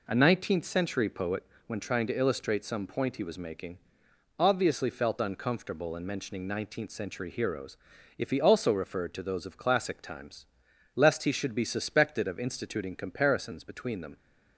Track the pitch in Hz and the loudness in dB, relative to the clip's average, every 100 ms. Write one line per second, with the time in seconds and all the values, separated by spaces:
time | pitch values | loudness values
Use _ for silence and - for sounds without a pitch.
0 | - 120 147 180 - 185 - 185 90 - | 0 6 8 6 2 0 2 0 0 0
1 | 104 - 90 95 _ _ - 110 - 120 | 0 0 -2 -2 _ _ -8 -8 -2 0
2 | 110 117 131 123 - 104 - 110 95 - | 0 2 2 2 0 -2 -2 -6 -4 -2
3 | 131 127 90 80 82 80 85 90 _ _ | -2 -2 -6 -6 -8 -8 -10 -12 _ _
4 | _ _ _ - 180 185 180 - 127 - | _ _ _ 2 2 6 2 2 -2 0
5 | 117 - 104 95 127 120 - 80 85 82 | -2 0 -2 -2 -4 -4 -6 -6 -6 -6
6 | 92 101 - 95 92 104 104 - 104 - | -6 -6 -6 -8 -4 -4 -6 -8 -8 -6
7 | 98 - 90 - 110 76 67 - _ - | -8 -6 -8 -2 -2 -2 -10 -16 _ -20
8 | - - 120 135 160 220 - 101 90 95 | -20 -8 -2 4 6 6 4 2 0 -4
9 | 85 - 92 92 90 - 123 127 - - | -4 -4 -4 -4 -4 -4 2 2 0 -10
10 | - 73 69 - - _ _ _ _ - | -10 -14 -14 -18 -20 _ _ _ _ 6
11 | 151 - 151 127 135 110 113 113 - - | 6 6 -2 -2 -2 -2 -2 -4 0 2
12 | 147 - 92 90 123 - 104 110 92 87 | 2 2 -2 -2 -4 -4 -6 -4 -4 -6
13 | 98 - 143 123 - 80 - - - 101 | -10 0 2 2 -2 -12 -12 -10 -6 -6
14 | 76 73 _ _ _ | -8 -14 _ _ _